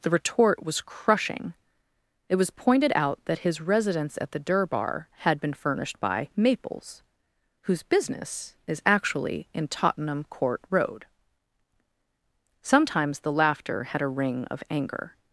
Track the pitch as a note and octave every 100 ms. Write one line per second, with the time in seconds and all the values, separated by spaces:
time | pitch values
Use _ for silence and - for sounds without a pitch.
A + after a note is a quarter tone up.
0 | E3 E3 - - A3+ - D#3+ - - -
1 | - G#3+ - - F3 - _ _ _ _
2 | _ _ _ F#3 F#3 - - C4 C#4+ -
3 | C#3+ - - E3 F3+ D#3 D#3+ G#3+ G#3 E3
4 | D3 - - D3+ D3 F#3+ F#3 A2+ G#2 -
5 | E3 _ - D3+ D3+ C#3 D3 C#3 - -
6 | G2 F#2+ C#3 - A#3 B3+ - - - -
7 | _ _ _ _ _ _ - F3 - F#4+
8 | - - F3 - - _ - D#3 - G3+
9 | - D3 E3 - - - D3+ - F3 -
10 | D3+ D3 D3 - C3 A#2+ _ F#3 - A2
11 | - _ _ _ _ _ _ _ _ _
12 | _ _ _ _ _ _ - C#4 D#4 E3+
13 | D3 C#3+ D#3 D3 D#3 D3 - A2+ - D3+
14 | C#3 C3 C3+ B2+ - C3 - D3+ - -
15 | - _ _